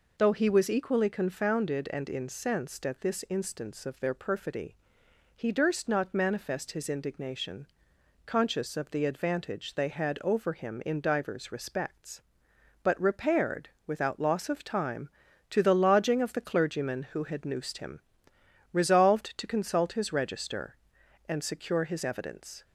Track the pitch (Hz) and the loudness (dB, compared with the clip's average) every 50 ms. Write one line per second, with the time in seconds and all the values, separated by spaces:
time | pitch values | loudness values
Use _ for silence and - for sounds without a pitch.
0 | _ _ _ - 214 208 208 - 220 214 196 196 190 - 214 254 - - 269 233 | _ _ _ 4 4 4 6 4 2 6 6 6 4 4 0 -2 0 2 2 2
1 | 220 202 - - 190 185 180 - 208 208 220 233 220 156 143 139 139 - - 143 | 2 2 2 0 -2 -2 0 0 0 2 2 2 0 0 -2 -2 -2 -4 -4 -4
2 | 139 - - 135 127 127 - - - 247 233 175 120 - - - - 139 131 _ | -4 -4 -4 -4 -6 -6 -10 -6 -4 -2 -2 -2 -4 -6 -10 -4 -4 -4 -4 _
3 | - 185 196 - - _ 185 190 190 - - - 117 107 107 - - 131 131 _ | -2 -4 -2 -4 -6 _ -4 -4 -4 -4 -8 -8 -10 -10 -10 -8 -10 -10 -6 _
4 | - 131 131 _ - - 190 - - 165 - 107 80 - _ _ _ _ _ _ | -2 -2 -2 _ -2 -2 -2 -2 -2 -6 -6 -6 -8 -8 _ _ _ _ _ _
5 | _ _ _ _ _ _ _ _ - 233 196 262 285 349 349 - - - 214 196 | _ _ _ _ _ _ _ _ -2 0 2 4 2 2 2 -2 -2 0 0 0
6 | 190 185 - 196 185 190 208 202 - - 131 131 - - - 160 147 - 143 139 | 0 0 0 2 2 2 0 -2 -4 -6 -6 -6 -6 -8 -8 -6 -4 -4 -4 -4
7 | 139 143 - - 139 131 131 - - - 90 113 143 _ _ _ _ _ _ _ | -4 -6 -6 -6 -8 -8 -6 -6 -8 -8 -8 -12 -14 _ _ _ _ _ _ _
8 | _ _ _ _ _ - - 226 226 220 - 147 127 - - 156 147 _ - 147 | _ _ _ _ _ -2 2 2 2 2 0 -4 -4 -2 -4 -6 -6 _ -2 0
9 | 147 143 135 - - 175 175 175 - - 101 110 - - - - 139 147 - 165 | 0 0 0 -2 -2 0 0 -2 -2 -6 -8 -8 -8 -8 -4 -2 -2 -2 -2 -2
10 | 160 147 143 - - 180 214 226 - 175 151 - - 113 107 120 - - 156 151 | -2 -2 -2 0 0 0 0 2 0 -4 -4 -4 -6 -6 -6 -4 -4 -2 -2 0
11 | 143 160 151 147 139 - 123 123 - - - 120 - - _ 190 160 - _ _ | 2 2 2 2 0 -4 -8 -8 -8 -10 -10 -10 -10 -4 _ -4 -4 -4 _ _
12 | _ - - - _ _ _ _ _ _ _ _ _ _ _ _ _ 185 - - | _ -18 -18 -18 _ _ _ _ _ _ _ _ _ _ _ _ _ 2 2 4
13 | 180 196 202 - - 294 339 320 175 117 - - - - _ _ _ - 151 151 | 2 2 2 2 2 4 4 4 4 2 -2 -6 -10 -16 _ _ _ -6 -2 0
14 | 143 135 - - 151 151 165 180 - - 294 - - - - 202 156 131 117 117 | 0 -2 0 2 2 2 2 2 0 -4 -6 -6 -6 -4 -2 -2 -2 -2 -4 -6
15 | 135 - _ _ _ _ _ _ _ _ - 214 185 190 190 185 185 190 196 208 | -8 -12 _ _ _ _ _ _ _ _ 0 4 6 6 6 6 6 6 6 6
16 | 202 247 240 254 254 233 - 240 - - - 175 160 156 - 151 139 135 127 127 | 6 4 2 2 0 -2 -4 -8 -6 0 2 2 2 2 0 -2 -2 -2 -2 -4
17 | 139 - - 160 151 151 160 139 - 143 135 127 127 - - - - 64 69 - | -6 -6 -6 -6 -4 -4 -6 -6 -4 -4 -6 -4 -6 -8 -10 -10 -12 -12 -12 -14
18 | _ _ _ _ _ _ _ _ _ _ _ _ _ _ - 175 175 170 185 180 | _ _ _ _ _ _ _ _ _ _ _ _ _ _ 0 0 4 6 8 8
19 | 185 190 208 220 - - - - - - - 220 190 - - 170 170 170 - 226 | 8 8 6 4 0 -10 -12 -12 -8 -4 -2 -2 -2 0 2 2 2 2 0 -4
20 | 208 - 156 143 131 - - - - - - 101 67 - - _ _ _ _ _ | -4 0 0 -2 -2 -2 -4 -10 -8 -6 -6 -6 -6 -8 -12 _ _ _ _ _
21 | _ _ _ _ _ - 165 151 - - 156 - - - 175 165 165 156 180 160 | _ _ _ _ _ -4 -4 -4 -4 -6 -8 -8 -2 0 0 0 2 0 -2 -4
22 | - 127 123 - - 78 57 - - - - - - _ | -2 -4 -4 -4 -8 -10 -10 -12 -16 -16 -18 -18 -18 _